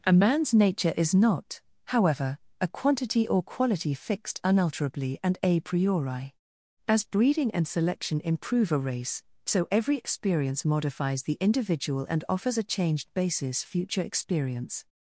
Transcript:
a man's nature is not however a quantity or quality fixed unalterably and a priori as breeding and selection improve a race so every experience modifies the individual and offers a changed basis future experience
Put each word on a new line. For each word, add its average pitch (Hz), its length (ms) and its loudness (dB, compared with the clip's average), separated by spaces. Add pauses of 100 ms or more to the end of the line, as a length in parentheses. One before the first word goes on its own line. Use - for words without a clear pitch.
a 180 100 6
man's 247 380 6
nature 196 460 4
is 165 160 2
not 196 480 2 (240)
however 143 540 0 (200)
a 180 80 0
quantity 247 600 0
or 196 160 2
quality 196 500 -2
fixed - 500 -6
unalterably 151 800 0
and 185 200 0
a 175 160 2
priori 151 760 -2 (540)
as 220 160 2
breeding 262 480 2
and 170 160 0
selection 165 540 -2
improve 175 500 0
a 147 80 2
race 127 420 -6 (240)
so 175 240 0
every 233 300 0
experience 143 680 -2
modifies 147 580 -2
the 151 140 -4
individual 190 720 -2
and 160 180 -2
offers 214 300 -2
a 220 60 -2
changed 160 500 -2
basis 165 500 -4
future 180 400 -4
experience 131 840 -4 (240)